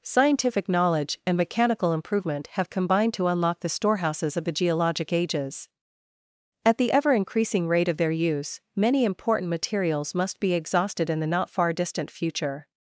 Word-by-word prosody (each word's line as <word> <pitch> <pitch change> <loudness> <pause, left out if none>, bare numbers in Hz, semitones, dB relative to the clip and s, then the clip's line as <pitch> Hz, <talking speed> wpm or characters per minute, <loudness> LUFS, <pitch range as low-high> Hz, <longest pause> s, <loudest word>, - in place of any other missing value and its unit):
Scientific 255 -5 +3
knowledge 175 -5 +1
and 180 -1 +2
mechanical 195 0 +1
improvement 160 -3 -3
have 185 -3 -2
combined 190 +4 +2
to 180 -4 0
unlock 170 -1 0
the 170 - -4
storehouses 160 -6 0
of 170 - -3
the 170 - -1
geologic 165 0 0
ages. 160 -5 -2 1.0
At 225 +1 +5
the 250 - +2
ever 285 +1 +4
increasing 210 -4 0
rate 170 +1 +2
of 170 -3 0
their 165 -2 +1
use, 160 -3 -2
many 240 +5 +3
important 205 -2 -1
materials 165 -3 -2
must 185 +1 -2
be 190 -3 +1
exhausted 175 +1 0
in 160 -1 -1
the 155 - -2
not 175 +3 -1
far 175 -3 +1
distant 170 -3 -3
future. 150 -3 -4
175 Hz, 165 wpm, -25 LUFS, 165-200 Hz, 1.0 s, At